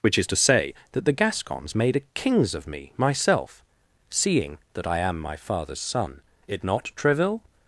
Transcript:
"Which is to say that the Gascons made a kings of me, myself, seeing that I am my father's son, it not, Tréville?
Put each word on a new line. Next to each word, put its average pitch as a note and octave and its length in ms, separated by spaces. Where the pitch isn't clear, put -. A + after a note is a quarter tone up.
"Which G#2+ 160
is F#2+ 100
to - 80
say F#2 380
that - 120
the D3 80
Gascons A#2+ 640
made A#2+ 220
a C#3 40
kings G#3 400
of D#2 120
me, C#2+ 300
myself, C3+ 640
seeing G2+ 480
that E2 120
I E2+ 120
am F2 200
my D2+ 180
father's - 440
son, D#2 400
it G2 160
not, F#2+ 340
Tréville? F3 440